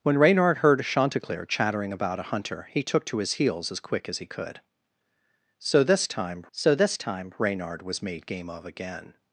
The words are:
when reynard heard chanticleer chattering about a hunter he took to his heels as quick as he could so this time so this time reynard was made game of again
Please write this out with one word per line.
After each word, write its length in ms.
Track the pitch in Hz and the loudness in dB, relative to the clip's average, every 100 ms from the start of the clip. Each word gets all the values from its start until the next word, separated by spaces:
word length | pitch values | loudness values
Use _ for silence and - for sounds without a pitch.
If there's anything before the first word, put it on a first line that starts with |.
when 140 | 147 143 | 2 6
reynard 400 | 151 190 180 151 | 6 8 4 6
heard 260 | 151 135 | 6 4
chanticleer 600 | 127 139 139 117 - 85 | 2 2 2 0 -4 -8
chattering 480 | 87 - 107 104 101 | -4 0 0 0 -4
about 260 | 95 98 92 | -4 -4 -4
a 40 | |
hunter 440 | - 107 - - - | -4 -6 -4 -10 -4
he 100 | 151 | -4
took 240 | - 160 | 0 -2
to 140 | - 113 | 0 -4
his 140 | 98 | -2
heels 380 | - 135 85 85 | 0 0 0 -6
as 80 | 95 | -10
quick 300 | - 98 - | -4 -6 -4
as 80 | 90 | -10
he 80 | |
could 340 | 87 - 82 - _ _ _ _ _ _ _ _ _ _ | -8 -8 -10 -12 _ _ _ _ _ _ _ _ _ _
so 240 | - 147 | 2 4
this 240 | 135 190 - | 6 2 2
time 380 | - 90 87 - | -4 -6 -8 -12
so 220 | - 160 | 0 2
this 220 | 143 202 - | 4 2 0
time 360 | - 92 92 - | -6 -6 -8 -2
reynard 460 | 107 98 85 85 | -2 -2 -6 -8
was 180 | 92 90 | -8 -6
made 240 | 98 85 | -6 -8
game 240 | - 92 87 | -8 -10 -8
of 160 | 82 | -12
again 480 | 87 - 92 87 80 _ _ | -14 -10 -10 -10 -14 _ _